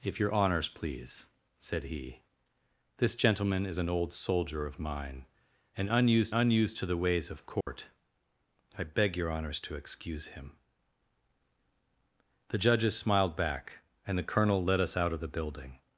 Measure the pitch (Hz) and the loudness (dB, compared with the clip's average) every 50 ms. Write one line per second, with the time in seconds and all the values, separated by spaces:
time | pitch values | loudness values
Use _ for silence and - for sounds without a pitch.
0 | - 101 87 - 107 101 104 107 101 95 90 82 78 - - - - 78 67 62 | -4 -4 -2 0 -2 0 2 2 2 4 2 0 0 -4 -6 -8 -6 -6 -6 -8
1 | 62 - - - - _ _ _ _ _ _ _ - - 90 82 71 67 80 73 | -10 -12 -14 -16 -18 _ _ _ _ _ _ _ -6 -4 -4 -4 -4 -4 -8 -8
2 | 65 65 - - _ _ _ _ _ _ _ _ _ _ _ _ _ _ _ - | -8 -10 -14 -18 _ _ _ _ _ _ _ _ _ _ _ _ _ _ _ 0
3 | 123 113 - - - 113 104 - 101 101 95 95 98 95 82 87 87 85 87 87 | 0 0 2 4 4 4 4 4 2 0 2 0 -2 -2 -2 -2 0 2 2 0
4 | 87 85 - - - - 92 90 85 - 78 76 73 73 69 - 78 76 73 73 | 0 -2 -4 -6 -2 2 2 2 2 0 -4 -4 -4 -4 -4 -6 -6 -4 -4 -4
5 | 69 69 67 65 65 _ _ _ _ _ _ _ _ _ _ - 98 98 113 120 | -6 -8 -10 -12 -14 _ _ _ _ _ _ _ _ _ _ -4 -2 2 2 4
6 | 123 120 117 113 104 - 110 117 120 120 113 113 110 101 - - - 87 90 85 | 6 6 6 6 4 4 2 2 4 4 6 4 4 2 0 -4 -2 -2 0 2
7 | 90 90 90 87 82 - 80 - _ - - 101 - - - - - - _ _ | 2 2 2 2 0 -4 -10 -12 _ -6 -4 -4 -4 -4 -8 -10 -16 -20 _ _
8 | _ _ _ _ _ _ _ _ _ _ _ _ _ _ - - 87 78 - 113 | _ _ _ _ _ _ _ _ _ _ _ _ _ _ -8 -8 -8 -2 0 2
9 | 104 101 85 87 85 82 80 80 78 76 73 - - - 78 71 - - - - | 2 2 2 -2 -2 0 -2 -2 -4 -4 -6 -6 -8 -8 -10 -10 -8 -10 -12 -10
10 | - 82 80 76 71 - - 76 71 69 - _ _ _ _ _ _ _ _ _ | -8 -8 -8 -8 -8 -12 -14 -14 -14 -14 -18 _ _ _ _ _ _ _ _ _
11 | _ _ _ _ _ _ _ _ _ _ _ _ _ _ _ _ _ _ _ _ | _ _ _ _ _ _ _ _ _ _ _ _ _ _ _ _ _ _ _ _
12 | _ _ _ _ _ _ _ _ _ _ - 104 - 120 117 110 110 110 - - | _ _ _ _ _ _ _ _ _ _ -2 4 4 4 6 6 4 0 0 0
13 | - 110 101 98 98 90 80 - 87 78 71 64 - - - - _ _ _ _ | 0 2 4 4 4 2 0 -2 -2 -2 -2 -6 -8 -14 -20 -20 _ _ _ _
14 | _ - 95 90 82 - - 110 107 104 101 95 90 90 95 92 92 82 - 92 | _ -4 -2 -2 -2 0 2 2 4 4 2 2 2 2 2 2 2 0 0 0
15 | 87 87 82 80 80 76 - 85 78 76 73 71 67 65 67 - _ _ _ | 0 0 0 -4 -6 -6 -4 -6 -6 -6 -8 -10 -12 -14 -16 -18 _ _ _